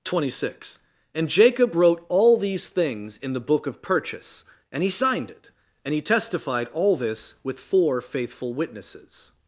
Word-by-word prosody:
Twenty 150 -8 -1
six, - - -11 0.3
And 160 0 -3
Jacob 240 - +5
wrote 170 0 +4
all 230 +6 +5
these 195 -3 0
things 110 - -3
in 135 +2 -7
the 130 - -3
book 145 +5 -1
of - - -8
purchase, - - -3 0.3
and 145 +7 -4
he 195 - +1
signed 255 +7 +4
it, - - -22 0.3
and 140 - -4
he 150 - -1
testified 150 - 0
all 185 +3 +2
this 110 -3 -4
with 130 -1 -7
four 160 -10 +1
faithful 125 -1 -7
witnesses. 125 - -9
160 Hz, 165 wpm, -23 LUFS, 125-190 Hz, 0.3 s, Jacob